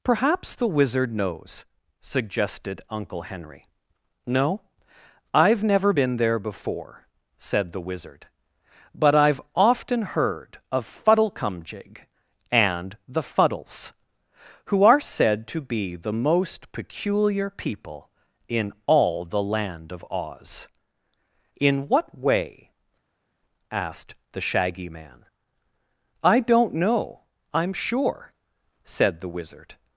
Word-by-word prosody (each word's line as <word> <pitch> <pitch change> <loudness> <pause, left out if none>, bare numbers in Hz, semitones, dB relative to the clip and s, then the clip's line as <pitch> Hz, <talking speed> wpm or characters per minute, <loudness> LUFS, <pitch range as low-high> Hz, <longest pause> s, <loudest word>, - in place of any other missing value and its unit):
"Perhaps 275 +9 +1
the 240 - 0
Wizard 130 - +2
knows," 95 -6 -4 0.4
suggested 100 -5 -3
Uncle 105 -6 -7
Henry. 80 -6 -13 0.6
"No; 135 - +1 0.7
I've 220 -2 +5
never 200 -1 +4
been 130 -8 +1
there 115 -1 +2
before," 105 -1 -8 0.3
said 95 -5 -2
the 95 - -6
Wizard. 90 +1 -10 0.7
"But 150 0 +5
I've 150 -2 +5 0.2
often 240 +3 +3
heard - - -3
of - - -1
Fuddlecumjig 210 - 0 0.4
and 95 -4 +2
the 155 +5 -2
Fuddles, - - 0 0.8
who 200 0 +4
are 245 +7 +9
said 110 - +1
to 160 - -4
be 105 -10 -4
the 105 +5 -5
most 160 +10 0
peculiar 205 -1 -1
people 110 - -9 0.4
in 110 -3 -1 0.2
all 85 - +4
the 100 +4 -2
Land 100 -6 -4
of 90 -2 -11
Oz." - - -7 0.9
"In 140 0 +2
what - - +1
way?" - - -1 1.0
asked - - -6 0.2
the - - -7
Shaggy 90 0 -1
Man. 80 -7 -18 1.0
"I 245 - +6
don't 235 -1 +4
know, 205 +8 0 0.3
I'm 165 +4 +1
sure," 245 +7 -2 0.5
said 80 - 0
the 90 - -7
Wizard. 85 -2 -11
125 Hz, 110 wpm, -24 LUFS, -, 1.0 s, are